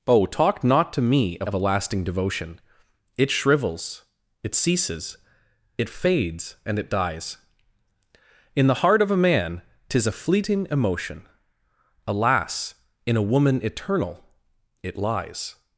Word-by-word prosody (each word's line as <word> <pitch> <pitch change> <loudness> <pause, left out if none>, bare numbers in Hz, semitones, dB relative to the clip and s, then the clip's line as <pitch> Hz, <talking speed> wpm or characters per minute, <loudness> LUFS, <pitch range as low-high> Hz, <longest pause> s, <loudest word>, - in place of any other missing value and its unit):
"Oh, - - +6
talk - - +1
not 135 +7 +4
to 140 - -1
me 120 -8 +2
of 100 +1 -4
of 105 0 -5
a - - +1
lasting 100 0 0
devotion! 90 -2 -4 0.6
It 135 +1 +3
shrivels, 115 - +1 0.4
it - - -7
ceases, 170 - 0 0.6
it - - -2
fades 90 - -1
and 110 -1 -2
it 105 - -5
dies. 90 -5 -3 1.2
In 135 -1 +5
the 130 - +5
heart 195 +5 +5
of 205 -1 +2
a 195 - +3
man 90 - +2 0.3
'tis 120 -4 +2
a - - +1
fleeting 195 - 0
emotion; 105 -12 -2 0.8
Alas, - - +1 0.3
in 120 -1 +2
a 110 - +2
woman 130 +3 +3
eternal 190 - -3 0.6
it 90 - -8
lies!" 105 -1 -4
115 Hz, 135 wpm, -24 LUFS, 95-150 Hz, 1.2 s, Oh